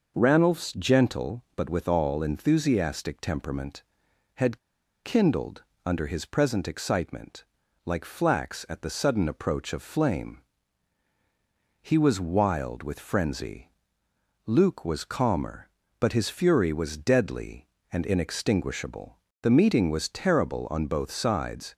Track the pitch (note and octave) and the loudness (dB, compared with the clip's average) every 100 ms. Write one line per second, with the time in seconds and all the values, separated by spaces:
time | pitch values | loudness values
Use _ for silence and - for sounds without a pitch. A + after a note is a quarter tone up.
0 | _ - A#2+ D#3 E3+ E3 - - F2 C3 | _ 2 4 6 4 0 -6 -6 4 4
1 | A#2+ - B1+ A#2+ _ - D2 F2 F2+ E2+ | 4 0 -6 -8 _ -8 -2 -2 2 2
2 | D2 D2+ D2+ D2 D3 D#3+ D3 A2 D#2+ - | 2 0 -2 -2 2 2 2 0 0 -4
3 | - - - D2+ D2 C#2 C#2 - _ _ | -10 -8 -4 -4 -4 -6 -6 -12 _ _
4 | _ _ _ - B2+ A#2 _ _ _ _ | _ _ _ -2 -2 -2 _ _ _ _
5 | - A#3 F#3+ E2+ A1+ - _ _ F2+ E2+ | -2 2 4 2 -4 -12 _ _ -4 -4
6 | D2+ E2 - - C#3+ A2 E2+ D#2 - G2+ | -2 -6 -4 0 0 0 -4 -8 -2 -2
7 | D#2+ A1+ A1 - _ _ _ _ F2 F2 | -2 -10 -14 -20 _ _ _ _ -6 -6
8 | - - E3+ G2+ B1+ - - E2 D#2+ - | -6 -2 0 0 -4 -12 -12 -8 -8 -2
9 | D3 A2+ D#2+ C#2+ - C#2+ - C#2+ - - | 0 0 -2 -2 -4 -4 -4 -10 -6 -2
10 | D3+ D2+ A1+ A1+ _ _ _ _ _ _ | 0 -2 -6 -14 _ _ _ _ _ _
11 | _ _ _ _ _ _ _ _ - D#3 | _ _ _ _ _ _ _ _ 0 4
12 | D3 G2 E2+ F#2+ G2+ D#2 B1+ B1 C#2+ D2 | 4 2 0 2 2 0 -4 -8 -10 -10
13 | - G#2+ D#2 B1+ B1 G#1 - _ _ _ | -2 0 0 -2 -8 -12 -20 _ _ _
14 | _ _ _ _ - B2 F#3+ - E2 D2+ | _ _ _ _ 0 4 4 2 -4 -4
15 | - - B2 E2+ A1+ A1+ - _ _ _ | -6 0 2 2 -2 -10 -20 _ _ _
16 | A2+ A2+ G#2 - F3 D#3 E2+ D2+ D#2 D2+ | 0 2 -2 0 4 4 2 0 -4 -2
17 | D#2 B2+ E2+ B1 A1 A1+ _ _ _ F2+ | 4 4 2 -6 -10 -16 _ _ _ -4
18 | E2+ F#2 E2 - - G2 C#2 - C2+ G1+ | 0 0 0 -2 2 2 0 -6 -10 -12
19 | G1+ _ _ _ A#2+ B2+ G#3+ C#3 E2+ D2+ | -16 _ _ _ 4 6 6 4 2 0
20 | - - F#3+ D#3 D#2 B1+ B1 D#2+ D2+ D#2 | -4 -4 0 2 0 -4 -4 -4 -2 -2
21 | C#2 - B2 G2 B1 A1+ - | -4 -4 -2 -2 -4 -10 -14